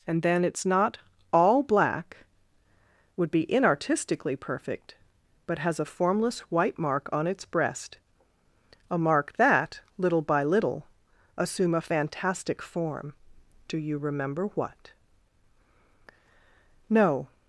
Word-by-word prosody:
And 165 Hz, 0 st, 0 dB
then 175 Hz, 0 st, +3 dB
it's 175 Hz, -, -2 dB
not 190 Hz, +3 st, +2 dB, 0.3 s
all 205 Hz, +12 st, +6 dB
black 210 Hz, -6 st, +1 dB, 1.0 s
would 170 Hz, -4 st, -1 dB
be 165 Hz, -1 st, +2 dB
inartistically 275 Hz, -, +1 dB
perfect -, -, -8 dB, 0.5 s
but 170 Hz, -2 st, -4 dB
has 165 Hz, +1 st, -2 dB
a 155 Hz, -, -1 dB
formless 210 Hz, +10 st, 0 dB
white 170 Hz, 0 st, +1 dB
mark 140 Hz, -3 st, -2 dB
on 155 Hz, +2 st, -1 dB
its 190 Hz, +2 st, -4 dB
breast, -, -, -3 dB, 0.9 s
a 175 Hz, -, -1 dB
mark 160 Hz, -3 st, +2 dB
that 285 Hz, -, +4 dB, 0.2 s
little 180 Hz, -4 st, +2 dB
by 145 Hz, -2 st, +1 dB
little 190 Hz, +10 st, 0 dB, 0.5 s
assume 175 Hz, -1 st, 0 dB
a 165 Hz, -, +1 dB
fantastic 165 Hz, +4 st, -3 dB
form 155 Hz, -4 st, -6 dB, 0.5 s
do 165 Hz, -, -5 dB
you 150 Hz, -1 st, -4 dB
remember 145 Hz, +4 st, -4 dB
what?" 200 Hz, -2 st, -7 dB, 2.0 s
"No." 195 Hz, -, +3 dB
170 Hz, 115 wpm, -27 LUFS, 155-195 Hz, 2.0 s, all